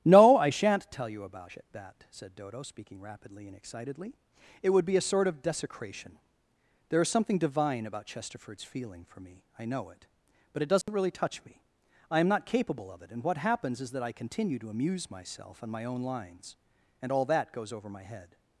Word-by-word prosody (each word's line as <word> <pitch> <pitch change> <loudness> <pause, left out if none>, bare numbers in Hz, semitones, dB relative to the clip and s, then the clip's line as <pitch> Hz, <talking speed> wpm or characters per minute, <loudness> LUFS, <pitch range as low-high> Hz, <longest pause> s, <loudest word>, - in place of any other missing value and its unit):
"No, 205 - +12
I 145 - +4
shan't 200 +6 +2
tell - - -7
you 105 -2 -11
about 95 -2 -15
it - - -19
that," - - -17
said 95 - -16
Dodo, 105 +7 -13
speaking 105 -7 -15
rapidly 105 0 -16
and 95 - -17
excitedly; 140 - -11 0.5
"it 190 - +4
would 190 -2 +5
be 190 0 +3
a - - +2
sort 195 +2 +2
of 160 -7 -3
desecration. 170 0 -7 0.7
There 165 +1 +4
is 165 - +2
something 220 0 +2
divine 150 -7 0
about 105 -1 -10
Chesterford's - - -12
feeling 100 -10 -11
for 95 - -23
me. 95 0 -21
I 115 - -10
know 120 -5 -5
it, - - -27 0.5
but 150 - -2
it 150 - -6
doesn't 195 +1 +3
really 190 -3 0
touch - - -5
me. - - -25 0.5
I 160 0 +3
am 165 - +5
not 205 0 +2
capable 160 - -2
of 85 -2 -18
it, 85 +3 -20
and 120 +1 -10
what 180 +2 0
happens 205 - -1
is 130 -2 -8
that 130 -2 -5
I 120 - -4
continue 125 - -4
to 110 0 -12
amuse 155 - -3
myself 90 -2 -14
on 115 - -9
my 110 +1 -7
own 125 0 -5
lines, 120 -9 -9 0.4
and 130 0 -6
all 135 -1 +2
that 160 +2 0
goes 115 -3 -9
over 105 -2 -11
my 100 -1 -14
head. 95 -4 -17
125 Hz, 215 wpm, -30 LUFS, 105-170 Hz, 0.7 s, No